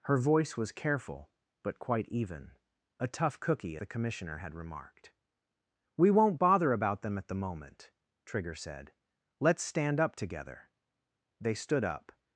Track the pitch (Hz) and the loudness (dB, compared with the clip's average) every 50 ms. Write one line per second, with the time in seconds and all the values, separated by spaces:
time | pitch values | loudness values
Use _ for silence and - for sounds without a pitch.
0 | _ - 143 127 123 147 156 160 156 - - 120 113 - - - - 151 147 127 | _ 2 2 2 4 4 4 4 2 0 -4 -4 -6 -6 -6 -6 -2 -2 -2 -2
1 | - - 71 71 78 _ _ _ _ _ _ _ - 101 - _ - - 120 113 | -4 -10 -12 -12 -14 _ _ _ _ _ _ _ -8 -8 -6 _ -2 0 0 0
2 | 101 - - 120 113 90 85 73 67 69 - _ _ _ _ _ _ _ _ _ | 0 -2 -4 -4 -4 -4 -6 -12 -12 -16 -20 _ _ _ _ _ _ _ _ _
3 | 131 127 - - 165 147 - - - - 156 - - 87 78 76 - - - 113 | -6 -6 -2 -2 -2 -2 -2 -4 -2 -2 -2 -2 -2 -8 -8 -8 -10 -8 -4 -4
4 | 113 117 113 - 95 82 76 78 92 80 78 82 82 82 80 73 69 - _ - | -4 -4 -4 -6 -8 -8 -8 -8 -10 -10 -10 -10 -10 -10 -10 -12 -14 -16 _ -20
5 | - - _ _ _ _ _ _ _ _ _ _ _ _ _ _ _ _ _ - | -20 -20 _ _ _ _ _ _ _ _ _ _ _ _ _ _ _ _ _ 6
6 | 170 202 196 208 220 214 175 135 180 180 190 190 170 139 120 104 107 101 101 - | 6 8 8 8 6 4 4 4 4 6 6 6 6 4 4 4 2 0 0 -2
7 | - 107 101 98 - - 95 95 98 92 87 78 73 69 64 _ - - _ _ | -2 -4 -4 -4 -4 -4 -4 -4 -2 -4 -6 -8 -12 -14 -18 _ -20 -20 _ _
8 | _ _ _ _ _ - - 107 82 85 80 - - 80 73 69 69 - _ _ | _ _ _ _ _ -4 -4 -4 -4 -4 -8 -8 -10 -10 -10 -12 -14 -18 _ _
9 | _ _ _ _ _ _ _ _ 131 160 175 - - - - 165 147 147 147 147 | _ _ _ _ _ _ _ _ 4 4 4 4 -2 -6 -4 -2 0 0 2 2
10 | 160 151 - - 110 85 85 76 65 69 62 - - _ _ _ _ _ _ _ | 0 0 -2 -6 -8 -8 -6 -10 -10 -12 -14 -18 -20 _ _ _ _ _ _ _
11 | _ _ _ _ _ _ _ _ - 117 110 - - - 151 139 107 90 78 - | _ _ _ _ _ _ _ _ -4 -4 -4 -4 -2 0 0 0 2 0 -2 -4
12 | _ - _ _ _ _ _ | _ -18 _ _ _ _ _